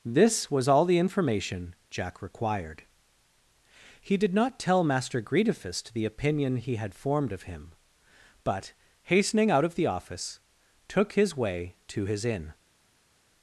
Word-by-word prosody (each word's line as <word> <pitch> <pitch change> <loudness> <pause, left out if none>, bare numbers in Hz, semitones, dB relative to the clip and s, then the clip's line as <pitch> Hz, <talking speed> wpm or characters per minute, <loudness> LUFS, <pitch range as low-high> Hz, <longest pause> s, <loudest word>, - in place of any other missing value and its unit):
This 220 - +4
was 135 -2 0
all 140 +3 +7
the 180 -1 +5
information 105 - -1 0.2
Jack - - -7
required. 100 -9 -5 1.2
He 200 - +1
did 210 -1 +1
not 230 +6 +2
tell 185 0 +3
Master 130 -4 0
Greedifist 110 - -1
the 115 -2 -2
opinion 135 +4 0
he 125 0 -4
had 105 -4 -7
formed 140 -3 -1
of 95 - -9
him, 85 -2 -15 0.7
but, - - -4 0.3
hastening 205 +4 +4
out 170 - +5
of 170 0 -4
the 175 -4 +1
office, 90 -8 -5 0.5
took 200 +2 +1
his 200 -7 +3
way 90 -7 -4
to 105 - -4
his 105 +2 -3
inn. 95 -10 -4
130 Hz, 145 wpm, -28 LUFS, -, 1.2 s, all